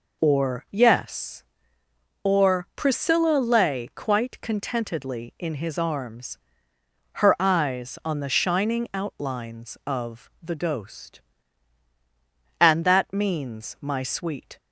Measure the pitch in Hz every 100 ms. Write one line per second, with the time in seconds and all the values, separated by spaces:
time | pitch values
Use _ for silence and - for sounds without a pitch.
0 | _ _ 156 139 135 123 _ 202 240 135
1 | - - - - _ _ _ _ _ _
2 | _ _ 196 196 190 185 180 - 277 -
3 | - 330 330 302 233 233 170 131 120 -
4 | - 208 254 - - 208 - 233 220 160
5 | 135 120 117 _ 165 147 165 156 165 147
6 | 123 113 - - _ _ _ _ _ _
7 | _ - 202 - 190 180 143 127 123 -
8 | 160 147 139 - 190 180 214 233 233 190
9 | 202 _ 143 127 117 113 117 - - 131
10 | 117 117 - _ 165 160 170 135 101 -
11 | - - _ _ _ _ _ _ _ _
12 | _ _ _ _ _ _ 170 160 165 185
13 | - 202 208 170 131 110 - - 143 135
14 | 127 - 165 139 _ - _